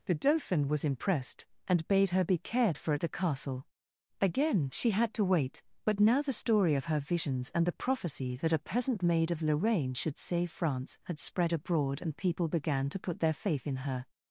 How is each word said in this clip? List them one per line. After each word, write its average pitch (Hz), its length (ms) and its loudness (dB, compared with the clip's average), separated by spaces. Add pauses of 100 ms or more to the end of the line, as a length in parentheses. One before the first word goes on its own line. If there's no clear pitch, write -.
The 175 100 2
Dauphin 175 520 2
was 147 160 0
impressed, 139 600 -2 (220)
and 170 200 0
bade 196 220 2
her 185 140 2
be 170 160 2
cared 233 360 0
for 151 200 -2
at 147 80 0
the 165 80 -2
castle. 139 580 -2 (540)
Again 202 500 0
she - 200 0
had 220 240 0
to 214 100 0
wait, 165 360 0 (220)
but 208 160 0
now 226 220 4
the 277 180 -2
story 196 380 2
of 135 100 0
her 156 160 0
visions 139 540 -2
and 170 100 2
the - 160 -2
prophecy 143 560 -2
that 165 160 0
a 160 60 2
peasant 233 440 -2
maid 165 280 2
of 160 100 -2
Lorraine 151 540 0
should - 240 -4
save 175 320 -2
France 135 540 -4
had 156 140 -6
spread 170 340 0
abroad 143 500 -2
and 156 120 -4
people 170 320 -2
began 143 440 0
to 190 80 -8
put - 220 -6
their 160 120 2
faith 156 340 -2
in 131 220 -4
her. 127 160 -2 (260)